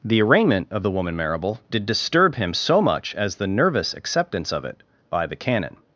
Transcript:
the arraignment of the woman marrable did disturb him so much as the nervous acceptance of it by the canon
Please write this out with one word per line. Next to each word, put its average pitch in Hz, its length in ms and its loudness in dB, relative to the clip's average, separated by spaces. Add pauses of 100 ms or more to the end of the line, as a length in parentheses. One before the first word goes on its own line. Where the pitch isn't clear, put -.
the 113 180 4
arraignment 170 500 4
of 101 120 -4
the 98 100 0
woman 90 240 -2
marrable 82 440 -4 (100)
did 107 160 -4
disturb 151 500 0
him 90 180 -2
so 175 280 2
much 90 340 -2
as 101 200 -2
the 101 120 -4
nervous 113 460 0
acceptance 92 600 -4
of 73 100 -4
it 65 140 -10 (320)
by 85 160 -2
the 78 100 -8
canon 104 420 -2 (180)